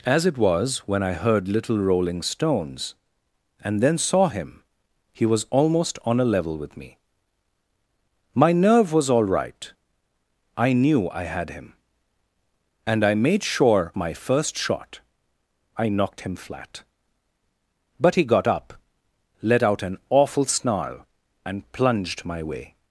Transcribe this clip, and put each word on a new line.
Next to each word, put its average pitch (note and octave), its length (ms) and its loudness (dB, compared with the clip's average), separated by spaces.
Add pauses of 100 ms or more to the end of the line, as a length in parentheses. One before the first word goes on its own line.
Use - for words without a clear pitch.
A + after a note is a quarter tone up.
As D#3 200 2
it E3+ 120 0
was, G#2+ 500 2
when G2 160 0
I F#2 100 -2
heard G2 340 0
little A2 300 -2
rolling F2+ 460 0
stones, F#2 720 -4 (680)
and G#2 180 -2
then D3+ 180 2
saw F#3 300 2
him, E2 340 -10 (500)
he A#2 140 0
was A2 240 0
almost D#3+ 520 0
on A#2 160 0
a B2+ 60 0
level E2+ 320 0
with D2 180 -12
me. C2 220 -20 (1400)
My D3+ 180 4
nerve F#3+ 420 4
was D3 180 2
all A#2 120 4
right. D#2+ 480 -4 (840)
I B2+ 160 2
knew B2+ 360 2
I F2 160 -8
had E2+ 260 -8
him. - 220 -18 (1120)
And A2 180 2
I G#2 80 4
made C#3+ 300 0
sure G#2 520 2
my E2+ 180 -4
first - 460 -4
shot. - 400 -6 (800)
I A2+ 100 -2
knocked G2+ 340 -2
him F#2 140 -8
flat. - 480 -16 (1160)
But F3 140 4
he E3+ 100 2
got A2 220 2
up F#2+ 280 -2 (680)
let A#2 220 2
out G#2 200 0
an F#2+ 140 -8 (120)
awful C#3 360 2
snarl E2 640 -4 (380)
and G2 260 -10
plunged A2+ 560 -2
my E2+ 180 -8
way. C2+ 340 -10 (140)